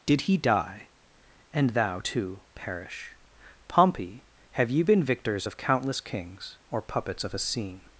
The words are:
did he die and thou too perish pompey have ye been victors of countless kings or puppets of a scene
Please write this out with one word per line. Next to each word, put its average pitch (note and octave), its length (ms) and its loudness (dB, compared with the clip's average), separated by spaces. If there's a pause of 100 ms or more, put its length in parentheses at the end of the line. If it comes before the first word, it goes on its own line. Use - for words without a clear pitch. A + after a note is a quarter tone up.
did C#3+ 160 4
he F#3+ 160 2
die G#2 520 0 (640)
and C#3+ 180 2
thou G2+ 300 0
too G2 400 -4 (140)
perish - 600 -10 (520)
pompey B2+ 580 2 (260)
have A#2+ 180 2
ye D3+ 140 2
been F#3 200 6
victors A2+ 440 0
of G2+ 120 -6
countless C3 440 0
kings - 580 -10 (120)
or A2+ 120 -2
puppets - 420 -6
of - 100 -6
a - 40 -6
scene F#2+ 440 -6 (180)